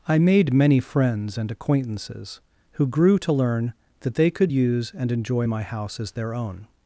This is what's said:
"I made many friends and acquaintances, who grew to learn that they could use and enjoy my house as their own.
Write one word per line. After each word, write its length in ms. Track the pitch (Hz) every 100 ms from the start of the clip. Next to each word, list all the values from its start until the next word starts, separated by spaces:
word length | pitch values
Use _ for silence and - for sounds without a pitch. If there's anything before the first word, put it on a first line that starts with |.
| -
"I 100 | 156
made 360 | 175 196 156
many 260 | 131 147 131
friends 580 | - 143 127 107 104 107
and 140 | 107
acquaintances, 880 | 113 - 139 123 107 - 107 104 - _ _ _
who 140 | - 139
grew 320 | 131 180 202
to 140 | -
learn 400 | 139 123 117 117 - _ _
that 160 | 131
they 160 | 117 165
could 200 | - 185
use 440 | 135 123 120 117 190
and 140 | 123
enjoy 380 | 120 113 123 117
my 160 | 110
house 360 | 101 110 104 -
as 120 | 107
their 240 | - 113
own. 320 | 117 110 90 104 _